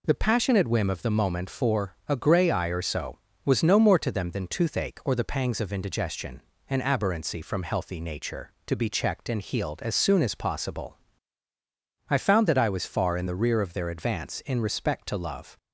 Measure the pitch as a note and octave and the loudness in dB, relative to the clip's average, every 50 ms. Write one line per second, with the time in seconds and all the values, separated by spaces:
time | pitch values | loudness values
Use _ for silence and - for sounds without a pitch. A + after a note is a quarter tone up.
0 | - - D3 _ - G#3+ A3+ A#3+ - - B3 G#3 D#3 A2+ A#2 A2 G2+ F#2+ F#2+ F2+ | 2 0 2 _ 4 2 2 2 4 4 4 4 4 4 2 2 2 2 0 0
1 | - A2+ G#2+ G#2+ G#2 F#2+ F2 F2 F#2 F#2+ - - B2+ A#2 G#2+ G#2+ G2+ F#2+ _ _ | 0 0 2 2 2 2 0 -2 -4 -6 -4 -2 0 2 2 0 -2 -4 _ _
2 | _ - C#3+ A#2+ - D3 E3 F3 F#3 F3 B2 F#2 F2 E2+ F2 F2+ - - - F#2 | _ -4 -4 0 4 4 4 6 4 2 2 0 0 -2 -2 -2 -4 -4 -4 -4
3 | D2 C2 - _ _ _ _ _ _ C#3 C3 - - D#3+ F#3+ A3 A3+ G#3+ G3 D#3+ | -6 -6 -10 _ _ _ _ _ _ 2 2 4 4 4 6 6 6 6 6 4
4 | - C3+ G2 G2+ F2+ F2 E2 G2+ F#2+ - - - F3 D#3+ - - D#2 B2+ - - | 2 -2 -2 -2 -2 -2 -4 -4 -6 -6 -2 -2 -2 0 0 -2 -4 -4 -8 -6
5 | - C#3+ C3 A2 A2+ - - C3+ C3 B2 A2+ - A2 F2 G2+ G2 F2+ F#2+ - - | -2 -2 -2 0 -2 -2 -2 -2 -2 -2 -2 -2 -4 -4 -4 -4 -4 -4 -4 -4
6 | F#2 E2+ - - - C#2+ B1+ C2 _ _ _ _ _ - C#3 C3 A#2+ C3+ C#3 A2 | -4 -4 -6 -8 -10 -10 -12 -14 _ _ _ _ _ -4 -4 -2 0 0 0 0
7 | G#2+ F#2+ F2 D#2+ D#2+ - - E2 D#2 - - F#2+ F2 - G2+ F#2 - - F2+ D#2+ | 0 -2 -2 -2 -6 -6 -8 -8 -6 -4 -4 -4 -2 -2 -4 -4 -4 -6 -8 -6
8 | E2+ E2+ D#2 D2 - - - C#2 C2 - _ _ _ - C3+ G2 A#2 G#2+ - - | -6 -6 -6 -6 -8 -8 -8 -8 -10 -12 _ _ _ -6 -4 -2 -2 -4 -2 -2
9 | - G#2 E2+ - _ - A#2 G#2+ - - - A#2+ F#2 D#2 D2+ - - A2+ - - | -2 -2 -4 -4 _ -4 -4 -4 -4 -4 -4 -4 -4 -4 -6 -6 -6 -4 -2 0
10 | - - G3 F#3 C#3 G#2+ - _ - G2 D#2+ - - G2 D#2+ E2 C#2 - - _ | 2 4 4 4 2 0 -2 _ -4 -4 -4 -2 -6 -6 -6 -6 -10 -10 -14 _
11 | _ _ _ _ _ _ _ _ _ _ _ _ _ _ _ _ _ _ _ _ | _ _ _ _ _ _ _ _ _ _ _ _ _ _ _ _ _ _ _ _
12 | _ - D3+ C3 - - G3 A3 A3+ E3+ C#3 B2+ A#2+ G#2+ F#2+ F#2 - - - A2+ | _ 0 0 2 4 4 4 6 6 4 4 4 4 2 2 -2 -4 -4 -2 0
13 | F#2+ F2+ F2 F2+ F2+ F#2 F2+ F#2 A#2 A#2+ A#2 A2 G2+ F2 - G2 F2 E2+ E2+ E2+ | 2 2 2 0 -2 -2 0 0 2 2 2 2 0 -2 -2 -4 -4 -4 -4 -4
14 | - A#2+ A2 E2+ D2 - - - - - C3 A#2+ A2 G#2 - - _ D3+ C3+ - | -4 -4 -4 -4 -6 -8 -10 -12 -6 -4 -2 -2 0 -2 -4 -2 _ -4 -4 -4
15 | _ - G#2+ F#2+ F2 D#2+ C#2+ C2 - - - _ _ _ | _ -6 -6 -4 -4 -6 -8 -8 -12 -18 -20 _ _ _